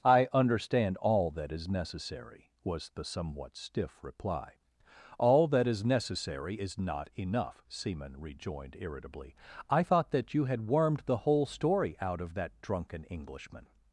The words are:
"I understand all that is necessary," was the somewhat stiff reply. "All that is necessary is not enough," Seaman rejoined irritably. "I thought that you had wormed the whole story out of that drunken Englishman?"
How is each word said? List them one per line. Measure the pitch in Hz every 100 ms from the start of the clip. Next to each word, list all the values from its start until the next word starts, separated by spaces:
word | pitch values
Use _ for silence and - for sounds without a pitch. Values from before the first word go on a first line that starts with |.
"I | 127 127 127
understand | 135 127 113 - 127 101 92
all | 107 107 85
that | 76 73
is | 80 85
necessary," | 95 82 85 - 67 58 104 _ _
was | 95 80 -
the | -
somewhat | 76 98 82 73 65
stiff | - - - 85 -
reply. | 69 - 98 80 - _ _ _ _ - - -
"All | 120 139 165
that | 135 123
is | 107
necessary | 113 127 - 90 - 69 78 107
is | 98
not | - 92 73 71
enough," | - 92 117 - - _
Seaman | - - 85 69 67
rejoined | 78 69 98 71 67 -
irritably. | 87 67 - - 67 - - - -
"I | 151
thought | 175 175 156
that | 135 -
you | 147
had | 135 123 107
wormed | 147 160 151
the | - 120 -
whole | 147 139
story | - 156 196 117 -
out | 92 87
of | 87
that | 90 85 _
drunken | - 92 82 85 -
Englishman?" | 85 69 67 - 64 - _ _